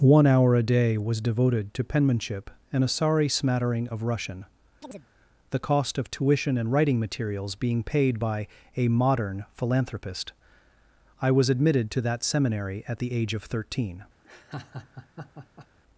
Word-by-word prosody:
One 145 +2 +9
hour 130 -2 +6
a 120 - +4
day 120 -1 +3
was 110 +1 -2
devoted 115 -2 0
to 130 - -2
penmanship 120 -7 0 0.2
and 130 -1 +3
a 125 - +1
sorry 155 -2 +2
smattering 120 -3 0
of 115 -2 -8
Russian, 105 -4 -5 1.0
the 135 - -1
cost 145 -1 0
of 130 - -4
tuition 140 -1 +1
and 115 -1 -2
writing 140 -3 +3
materials 100 -2 -5
being 120 +1 -1
paid 130 -3 0
by 110 -2 -3 0.3
a 125 -2 +1
"modern" 115 -5 +1
philanthropist 120 -7 -3 0.9
I 130 0 +3
was 135 -1 +4
admitted 135 -4 +2
to 130 - -1
that 120 0 -3
seminary 110 -8 -1
at 120 -2 -6
the 125 0 -5
age 115 -2 -1
of 110 -2 -6
thirteen. 110 -4 -6
120 Hz, 145 wpm, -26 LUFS, 110-130 Hz, 1.0 s, One